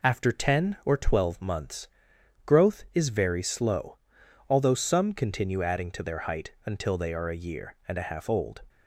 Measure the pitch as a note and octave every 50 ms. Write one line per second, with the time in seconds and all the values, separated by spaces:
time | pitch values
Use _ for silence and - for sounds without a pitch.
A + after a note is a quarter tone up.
0 | - C3 B2 - - B2 - - - - C#3 D3+ F3+ G3 G3+ - _ C#3+ C#3+ -
1 | - - - G#2 F#2 F2 E2+ - F#2 F#2+ F2 D#2 C#2+ - - - - _ _ _
2 | _ _ _ _ _ _ _ _ _ - C#3+ D#3 F#3 G#3+ G#3 - - - _ F3
3 | D#3+ C3+ G#2+ G#2 G2 F2+ F2 F2 F2+ - - - A#2 A2+ G2+ D#2 - - - _
4 | _ _ _ _ - _ _ _ _ _ C#3 C#3 C3+ C3 B2+ - - - E3+ F3
5 | G3 G#3 G3+ - B2+ G#2 F#2+ - G2+ F#2+ F#2+ F#2+ F2 F2 F2+ F2+ F2+ F2 - -
6 | E2 E2 E2 D#2+ - - E2 D#2+ - - _ _ _ G#2+ G#2 - - G#2+ F#2+ E2+
7 | F2 E2 E2 E2 E2+ E2+ E2+ E2+ F2 E2+ D#2+ B1 - - - _ _ - F#2+ F2
8 | E2+ - E2 D#2 - - A#2 G2 D2 G#1+ G#1+ - - - _ _ _